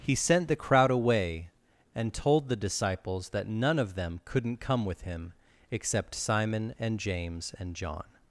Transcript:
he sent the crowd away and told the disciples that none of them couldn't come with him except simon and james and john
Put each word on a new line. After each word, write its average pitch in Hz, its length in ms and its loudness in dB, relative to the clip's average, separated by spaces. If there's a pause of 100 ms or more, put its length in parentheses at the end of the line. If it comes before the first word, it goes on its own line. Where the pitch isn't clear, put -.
he 131 120 2
sent 170 320 4
the 151 80 2
crowd 131 340 6
away 104 600 2 (420)
and 113 180 -2
told 143 380 2
the 123 60 2
disciples 95 760 -2
that 101 180 -4
none 120 300 0
of 107 160 -2
them 85 320 -4
couldn't 120 340 -2
come 123 240 0
with 95 180 -4
him 85 320 -8 (360)
except - 460 -2
simon 110 640 0
and 113 200 -2
james 85 600 -4
and 90 160 -6
john 80 280 -6 (280)